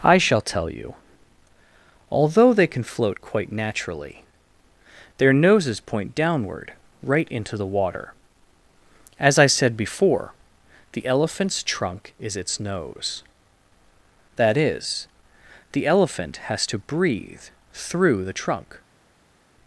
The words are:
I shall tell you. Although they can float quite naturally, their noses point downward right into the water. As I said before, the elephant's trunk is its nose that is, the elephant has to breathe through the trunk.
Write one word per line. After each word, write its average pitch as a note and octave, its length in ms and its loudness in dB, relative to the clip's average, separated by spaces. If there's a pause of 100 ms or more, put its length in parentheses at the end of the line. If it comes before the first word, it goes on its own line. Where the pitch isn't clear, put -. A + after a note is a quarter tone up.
I F3 140 6
shall C3 240 2
tell E2 280 -4
you. A1+ 260 -12 (1160)
Although D#3+ 420 6
they G#3 120 6
can B2+ 180 -4
float - 380 -2
quite - 300 -4
naturally, G2+ 720 -6 (960)
their C3+ 120 8
noses D#3 480 4
point G#2+ 360 -6
downward C#3+ 560 -2 (320)
right D3 260 0
into A2+ 260 -8
the G2+ 120 -4
water. G2 460 -4 (1040)
As C#3+ 180 4
I D3 80 10
said B2 320 2
before, A#2+ 560 0 (600)
the - 120 -8
elephant's D3+ 560 -2
trunk - 580 -6
is G2+ 160 -8
its F#2 240 -6
nose F#2+ 640 -8 (1160)
that A2+ 200 4
is, - 480 -4 (680)
the C#3 140 -4
elephant C#3+ 600 0
has - 200 -4
to - 140 -6
breathe C#3+ 640 -4 (320)
through D#3 500 0
the F#2+ 80 -6
trunk. - 440 -8 (920)